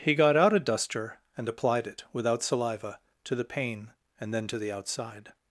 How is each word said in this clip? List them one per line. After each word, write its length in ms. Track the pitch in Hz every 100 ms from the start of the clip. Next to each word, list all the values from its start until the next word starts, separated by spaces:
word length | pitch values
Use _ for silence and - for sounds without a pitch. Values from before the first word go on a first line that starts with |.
He 120 | 151
got 200 | 147 151
out 160 | 147 202
a 80 | 208
duster 600 | 131 110 - 117 110 - _ -
and 100 | 117
applied 380 | - 127 120
it, 200 | 107 - -
without 300 | 123 117 117
saliva, 560 | - 127 117 107 107 - _ _
to 120 | -
the 100 | 123
pane 440 | 120 - 123 107 110 _ _ _
and 140 | 110
then 140 | 113 107
to 100 | 117
the 140 | 104
outside. 600 | 101 95 - 113 107 104 _ _